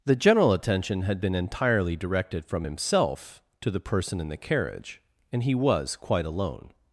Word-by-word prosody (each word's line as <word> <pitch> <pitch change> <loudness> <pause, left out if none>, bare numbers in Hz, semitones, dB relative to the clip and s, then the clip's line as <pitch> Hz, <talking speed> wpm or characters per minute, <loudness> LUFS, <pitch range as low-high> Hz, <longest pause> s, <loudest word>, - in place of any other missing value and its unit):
The 135 -1 +4
general 205 - +7
attention 95 +2 0
had 95 -1 -2
been 95 -3 0
entirely 90 0 +1
directed 95 -1 -3
from 80 0 -4
himself 75 -2 -1 0.2
to - - -2
the - - -4
person 95 -1 -3
in 80 - -7
the 75 - -8
carriage, - - -4 0.3
and 120 -1 -1
he 135 +1 +2
was 125 - +1
quite 85 - -1
alone. 90 +4 -6
95 Hz, 175 wpm, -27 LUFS, 85-115 Hz, 0.3 s, general